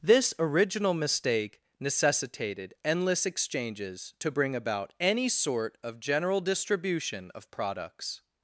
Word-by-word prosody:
This 245 +7 +7
original 185 +4 +3
mistake 115 -9 0 0.2
necessitated 135 -9 0
endless 180 +3 +2
exchanges 105 - -4
to 155 - -2
bring 140 -2 0
about 105 -4 -4
any 210 +8 +3
sort 115 - +1
of 115 0 -9
general 155 +10 +1
distribution 175 - -1
of - - -16
products. - - -6
150 Hz, 115 wpm, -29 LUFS, 115-185 Hz, 0.2 s, This